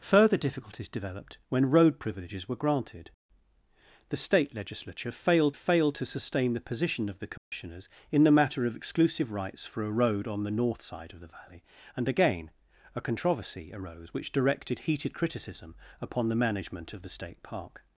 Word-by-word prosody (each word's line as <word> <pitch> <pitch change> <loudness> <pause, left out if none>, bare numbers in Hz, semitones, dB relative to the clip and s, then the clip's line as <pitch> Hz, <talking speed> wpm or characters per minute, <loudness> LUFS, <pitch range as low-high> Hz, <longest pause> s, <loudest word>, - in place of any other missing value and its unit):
Further 205 0 +7
difficulties 130 -8 -6
developed 100 -3 -9
when 130 +1 +3
road 160 +1 +7
privileges 95 -2 -8
were 125 - -2
granted. 135 - -2 1.0
The - - -3
state - - +3
legislature 120 - -7
failed 160 0 +4
failed 160 -3 +3
to 130 - -4
sustain 125 -1 -1
the 120 - -7
position 120 -4 -1
of 95 - -11
the - - -8
commissioners 90 +2 -11 0.2
in 150 -1 +7
the 155 - +8
matter 145 -4 +5
of 120 -2 -2
exclusive 160 -4 +1
rights 95 -2 -6
for 110 - -5
a 105 - -3
road 110 -2 +2
on 105 -2 -3
the 105 - -3
north 115 +1 0
side 80 +1 -8
of 85 - -18
the 85 -1 -17
valley, - - -20 0.3
and - - -1
again 80 -2 +2 0.5
a - - -4
controversy 120 - -2
arose 85 -4 -12
which - - -5
directed 135 -2 +1
heated 150 -2 -2
criticism 150 - -5 0.3
upon 120 -2 -2
the 115 - 0
management 100 -8 -2
of - - -13
the - - -10
state - - -8
park. - - -12
120 Hz, 175 wpm, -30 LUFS, 100-145 Hz, 1.0 s, the